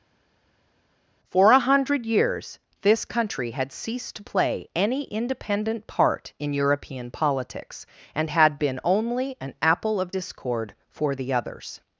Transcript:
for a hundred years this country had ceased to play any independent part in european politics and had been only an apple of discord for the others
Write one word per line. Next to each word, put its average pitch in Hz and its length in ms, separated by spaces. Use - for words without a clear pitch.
for 190 260
a 254 80
hundred 269 460
years 151 540
this 208 220
country 202 480
had 131 200
ceased - 440
to 208 80
play 120 520
any 233 280
independent 220 840
part - 540
in 147 140
european 139 580
politics - 760
and 156 160
had 156 260
been 135 260
only 240 560
an 135 220
apple 185 400
of 180 140
discord 120 640
for 143 260
the 131 180
others - 480